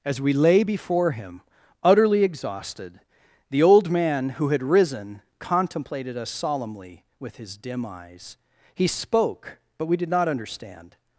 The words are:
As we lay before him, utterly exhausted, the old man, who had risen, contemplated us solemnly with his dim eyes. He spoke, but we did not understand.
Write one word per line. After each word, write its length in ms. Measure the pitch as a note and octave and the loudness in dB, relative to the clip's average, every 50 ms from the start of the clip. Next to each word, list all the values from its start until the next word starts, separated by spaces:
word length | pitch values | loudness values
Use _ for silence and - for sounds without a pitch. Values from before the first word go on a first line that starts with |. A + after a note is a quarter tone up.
| _ | _
As 160 | C#3+ C#3 B2+ | -6 -6 -2
we 140 | C3+ C#3+ C#3 | 0 0 2
lay 300 | C#3 D3+ E3 F3+ G3+ | 4 4 6 6 4
before 500 | A3 F#3+ G#3+ - - - F3+ F3 F3 E3+ | 4 2 -4 -6 -4 -2 -2 0 0 0
him, 300 | B2 A2 G#2 F2+ F2 F2+ _ _ _ _ _ _ _ _ - | -2 -4 -10 -12 -14 -18 _ _ _ _ _ _ _ _ 6
utterly 400 | F3 G3+ G#3 A3 G#3+ G#3 G#3 G3 | 6 8 8 6 4 4 2 2
exhausted, 760 | F#3+ D#3+ C3+ - A2+ G2 G2 - - - - G2 F2+ F2 F2+ _ _ _ _ _ _ _ _ _ _ | 0 0 -6 -8 -8 -8 -8 -12 -12 -12 -12 -14 -14 -16 -20 _ _ _ _ _ _ _ _ _ _
the 120 | C3+ C#3 | 2 4
old 280 | D#3 F3+ G3+ G#3 G3 E3 | 8 8 8 8 6 4
man, 400 | F3 F3 E3+ D#3+ D3 C3+ C3 C3+ | 0 0 0 0 0 -2 -4 -4
who 200 | B2 C#3+ D3+ C#3 | -4 -2 -2 0
had 120 | D3 C3+ | 0 -2
risen, 600 | C3 C3 E3+ G3+ F#3 D3 C3+ G#2+ G2+ G2+ G2+ G#2 _ _ _ _ | 0 2 4 4 4 2 -2 -10 -10 -14 -16 -16 _ _ _ _
contemplated 760 | - - F3+ F3+ F#3+ F3 - E3 C3 - D3+ C3+ B2+ B2+ A#2+ | -6 -2 0 0 0 -2 -6 -8 -8 -8 -10 -10 -8 -8 -8
us 140 | A#2+ A#2 - | -8 -10 -10
solemnly 760 | - - - D#3 D3 C3+ A#2+ A2 G#2+ G2+ F#2 F2+ F2+ F2+ _ _ _ | -8 -6 -4 -4 -4 -4 -6 -8 -10 -12 -14 -16 -20 -20 _ _ _
with 180 | _ C#3 A#2 - | _ -14 -14 -12
his 220 | - A2+ F#2+ G2 | -14 -16 -16 -16
dim 260 | G#2 A2 B2+ B2 B2 A#2+ | -14 -12 -10 -8 -8 -8
eyes. 540 | G#2+ F#2 F2+ F2 F2 F2 F2 - - - _ _ _ _ _ _ _ _ | -10 -12 -16 -16 -18 -20 -20 -20 -20 -20 _ _ _ _ _ _ _ _
He 140 | - F#3 | -2 -2
spoke, 680 | - - - - _ - A3+ G#3+ C3 F#2 - - - - _ _ _ _ | -2 -2 -6 -6 _ 0 0 0 0 -4 -8 -16 -20 -20 _ _ _ _
but 80 | _ D#3+ | _ -2
we 100 | D#3+ F3 | -2 -2
did 140 | E3+ F3 D#3+ | -2 -2 -2
not 180 | F3+ F3+ F3 | 0 0 0
understand. 680 | E3 D3 B2 A2 - - - A#2 G2+ F2+ E2+ E2+ E2+ _ _ _ _ _ | 0 -2 -4 -6 -10 -14 -16 -16 -18 -18 -20 -20 -20 _ _ _ _ _